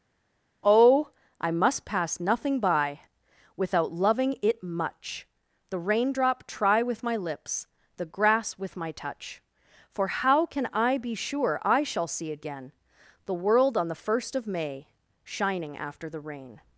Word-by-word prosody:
Oh 240 +8 +8 0.3
I 170 - -1
must 175 +11 +2
pass 175 -5 -2
nothing 230 +10 0
by 150 - +1 0.6
Without 180 -4 0
loving 225 +10 +2
it 225 -1 0
much, 170 -2 -6 0.4
The 185 - -4
raindrop 255 +7 +1
try 210 +2 +3
with 240 -2 -4
my 235 -1 -1
lips, 165 -7 -4 0.3
The 175 - -5
grass 215 +6 +2
with 195 0 -8
my 165 -2 -5
touch; - - -10 0.5
For 195 -2 -1
how 275 - +4
can 275 -6 -4
I 235 +5 +2
be 240 -3 -5
sure 280 +7 -2
I 270 - +4
shall 225 - -2
see 160 -1 -3
again 145 -3 -11 0.5
The 190 - -3
world 225 +8 +3
on 170 - +1
the 165 -1 -7
first 230 +3 -2
of 260 -4 -3
May 155 -7 -6 0.3
Shining 180 -8 -3
after 145 +3 -9
the 160 0 -9
rain? 140 -6 -13
195 Hz, 150 wpm, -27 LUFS, 165-240 Hz, 0.6 s, Oh